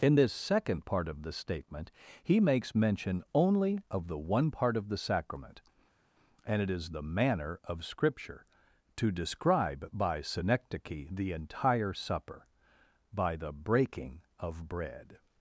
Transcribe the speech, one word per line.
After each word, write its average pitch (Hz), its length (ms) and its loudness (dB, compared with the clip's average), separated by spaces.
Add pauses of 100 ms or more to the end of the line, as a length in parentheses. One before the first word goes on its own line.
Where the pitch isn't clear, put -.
In 147 140 8
this 139 180 6
second 143 540 -2
part 87 240 -2
of 76 140 -8
the 78 100 -6
statement, 80 580 -8 (320)
he 196 160 4
makes 139 340 4
mention 104 480 2 (140)
only 196 560 4
of 87 160 -4
the 82 100 -4
one 101 320 2
part 123 280 0
of 104 100 -2
the 101 100 -2
Sacrament, 80 640 -4 (840)
and 107 160 2
it 98 80 2
is 85 200 -2
the 78 140 -6
manner 85 600 0
of 82 220 -6
Scripture - 600 -4 (520)
to 110 160 2
describe 85 800 0
by 90 280 0
Synecdoche 85 920 -2
the 95 180 -2
entire 101 640 0
Supper - 540 -6 (680)
by 90 240 0
the 78 160 -6
breaking 78 680 0 (160)
of 82 280 -6
bread. 80 520 -8 (220)